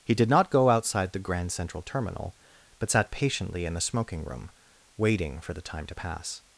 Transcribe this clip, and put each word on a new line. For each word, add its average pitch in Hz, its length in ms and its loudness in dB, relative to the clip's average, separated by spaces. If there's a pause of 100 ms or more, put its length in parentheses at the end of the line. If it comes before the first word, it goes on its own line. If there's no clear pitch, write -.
He 117 100 2
did 113 160 4
not 165 220 6
go 131 180 6
outside 110 440 2
the 98 60 -4
Grand 87 320 -2
Central 85 320 -6
Terminal, 98 520 -6 (440)
but - 100 -2
sat - 220 4
patiently 95 540 -2
in 82 80 -4
the 85 80 -4
smoking 113 420 -4
room, - 280 -10 (460)
waiting 92 420 2
for 85 140 -8
the 87 80 -8
time 78 260 -8
to - 80 -12
pass. - 500 -10 (140)